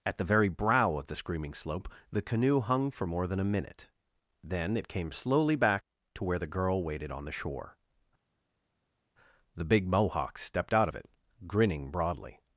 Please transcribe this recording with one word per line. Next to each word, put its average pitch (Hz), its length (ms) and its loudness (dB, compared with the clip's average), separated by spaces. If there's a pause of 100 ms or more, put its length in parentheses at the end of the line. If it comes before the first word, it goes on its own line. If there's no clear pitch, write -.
At 98 140 -4
the 101 60 -2
very 104 260 6
brow 104 480 2
of 71 100 -6
the 76 80 -6
screaming 76 380 -6
slope 78 340 -6 (240)
the 104 120 0
canoe 131 360 2
hung 127 300 0
for 104 160 -4
more 87 220 0
than 95 140 0
a 98 40 0
minute. - 460 -4 (520)
Then 87 340 -2
it 95 120 -4
came 82 240 -4
slowly 151 440 2
back 107 260 2 (320)
to - 100 -6
where 90 140 0
the 82 80 -4
girl 92 360 0
waited 76 300 -6
on 71 140 -8
the 73 60 -8
shore. - 440 -8 (1800)
The 85 80 -4
big 92 240 4
Mohawk 92 500 2
stepped - 360 -4
out 107 140 4
of 78 100 -6
it, - 100 -12 (400)
grinning 85 440 2
broadly. 85 500 -4 (160)